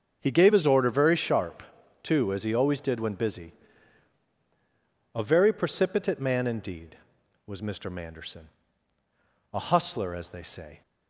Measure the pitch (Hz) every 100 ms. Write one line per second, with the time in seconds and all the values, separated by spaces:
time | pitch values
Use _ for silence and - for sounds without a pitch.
0 | _ _ 139 123 190 214 151 135 123 120
1 | 151 170 - 131 85 - - _ _ _
2 | - 160 101 98 110 113 143 143 - 117
3 | 110 92 110 95 82 _ _ _ _ _
4 | _ _ _ _ _ _ _ _ _ _
5 | _ 113 107 165 208 208 165 - 185 208
6 | 190 175 135 127 123 113 98 87 82 -
7 | _ _ _ _ - 98 104 98 98 90
8 | 82 80 - 85 80 _ _ _ _ _
9 | _ _ _ _ _ 101 - 175 - 123
10 | 92 87 85 90 85 - 78 78 _ _